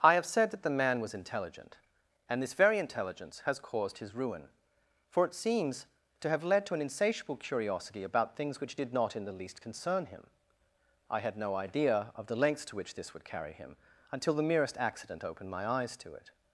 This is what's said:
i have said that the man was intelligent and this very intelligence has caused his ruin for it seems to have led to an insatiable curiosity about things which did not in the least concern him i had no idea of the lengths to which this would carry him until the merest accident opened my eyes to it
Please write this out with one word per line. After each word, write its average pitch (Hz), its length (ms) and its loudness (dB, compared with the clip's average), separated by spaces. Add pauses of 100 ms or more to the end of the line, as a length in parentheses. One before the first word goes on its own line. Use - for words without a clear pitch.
i 165 120 12
have 175 100 4
said 220 240 4
that 202 140 -8
the 147 120 2
man 131 240 4
was 110 140 -4
intelligent 92 640 -6 (500)
and 123 140 0
this 131 140 -4
very 208 240 6
intelligence 95 680 -6
has 139 140 0
caused 104 400 -2
his 104 160 -10
ruin 104 320 -4 (640)
for 180 140 6
it - 100 -8
seems 202 500 0 (360)
to 160 80 0
have 156 140 2
led 196 220 4
to 185 80 -2
an 156 60 0
insatiable 156 560 0
curiosity 104 680 -2
about 113 340 2
things 147 240 -4
which 131 160 -6
did 123 180 -4
not 117 220 2
in 107 100 -4
the 101 60 -6
least 92 280 -10
concern 170 500 -4
him 95 200 -16 (840)
i 110 120 0
had 104 160 -4
no 104 180 -2
idea 107 600 2
of 107 100 -10
the 120 80 -4
lengths 147 320 2
to - 80 -14
which 95 200 -6
this - 180 -10
would 78 100 -14
carry 80 300 -8
him 71 240 -16 (340)
until 139 220 0
the 151 180 2
merest 151 280 2
accident 107 440 -4
opened 95 280 -8
my 95 140 -4
eyes 123 320 0
to 85 160 -16
it - 200 -18 (220)